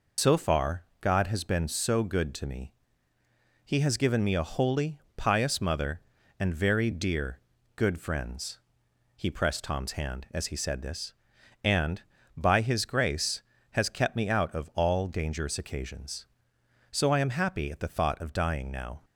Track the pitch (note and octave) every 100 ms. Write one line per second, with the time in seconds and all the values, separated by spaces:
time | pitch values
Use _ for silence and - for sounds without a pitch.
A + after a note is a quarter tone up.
0 | _ - C3 E3 - D#2 C2+ E2+ - _
1 | G2+ F#2 F#2+ G#2 - F2+ D#2+ - - A2+
2 | G#2 F2+ D#2 - C#2+ B1+ B1+ _ _ _
3 | _ _ _ _ _ _ - C#3+ D3 A2+
4 | C3+ A#2 G#2 F#2 D#2+ - C3 C3+ D3+ D3
5 | _ - - G#2 C3+ - F#2 D#2 C#2+ D#2
6 | _ _ _ _ F#2+ D#2+ G2 G#2+ A#2 F#2
7 | F#2+ D#2+ C2+ B1+ _ _ _ - G#2+ E2+
8 | - D2+ A#1+ B1 - - _ _ _ _
9 | _ _ F2+ - E2 - - C#2+ C2 -
10 | C#2 B1+ C2+ D#2+ - - - C2+ C2+ E2+
11 | - _ _ _ - _ G#2 F#2+ D#2 F2+
12 | _ _ _ - F2+ G2+ A2+ A#2 - C3
13 | A2 D2 - - _ _ _ - G#2+ -
14 | B2+ A2+ G#2 A2 - E2 D2 - E2+ F2+
15 | F#2+ E2+ D#2 D#2 D2 - - C#2+ B1+ -
16 | C#2 - - _ _ _ _ _ _ -
17 | C#3+ C#3+ C#3 C3 F#3 - C#2+ D2 E2 -
18 | D#2 - D#2+ F2+ E2 D#2 C2+ C2 A#1+ B1+
19 | _